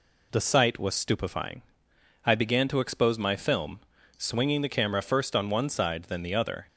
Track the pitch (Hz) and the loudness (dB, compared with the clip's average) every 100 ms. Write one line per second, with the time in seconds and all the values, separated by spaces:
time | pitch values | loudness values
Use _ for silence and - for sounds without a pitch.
0 | _ _ _ 113 - 139 120 - 98 - | _ _ _ -2 4 6 4 2 -4 -2
1 | - 107 92 78 - - - _ _ _ | 0 0 0 -6 -8 -10 -18 _ _ _
2 | _ _ - 110 110 120 135 139 123 - | _ _ 2 2 4 2 2 0 -2 2
3 | 120 113 98 101 - 113 76 - _ _ | 2 2 0 0 0 -2 -2 -10 _ _
4 | _ _ - 113 139 147 143 - 107 101 | _ _ -4 0 0 0 -2 0 0 0
5 | - 135 135 107 101 107 143 - 87 82 | 0 -2 0 -2 0 -2 -2 -2 -2 -2
6 | 87 90 87 101 - - - | -6 -6 -2 -2 -2 -6 -12